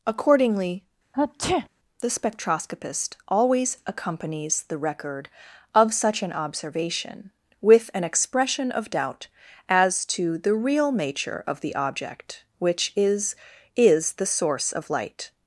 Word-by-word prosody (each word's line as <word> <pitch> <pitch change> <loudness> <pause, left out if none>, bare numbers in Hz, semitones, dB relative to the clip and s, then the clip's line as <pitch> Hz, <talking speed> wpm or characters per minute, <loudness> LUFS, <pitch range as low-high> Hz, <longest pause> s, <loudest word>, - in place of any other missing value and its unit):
Accordingly, 220 -7 +2 1.2
the 240 - -2
spectroscopist 215 -9 -3
always 255 +5 +2
accompanies 160 -5 -3
the 160 - -7
record 145 -2 -6 0.5
of 220 0 +7
such 220 -1 +1
an 185 -3 -4
observation 170 +8 -5 0.3
with 225 +2 +8
an 190 -2 -2
expression 260 - +1
of 230 -1 -5
doubt - - -4 0.4
as 185 0 +4
to 170 -3 -1
the 205 +5 +1
real 280 +6 +1
nature 140 - -3
of - - -5
the - - -6
object - - -6
which 175 -1 0
is 205 0 +1 0.4
is 160 -10 +5
the 195 -2 -4
source - - +1
of - - -8
light. - - -5
200 Hz, 120 wpm, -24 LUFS, 165-230 Hz, 1.2 s, with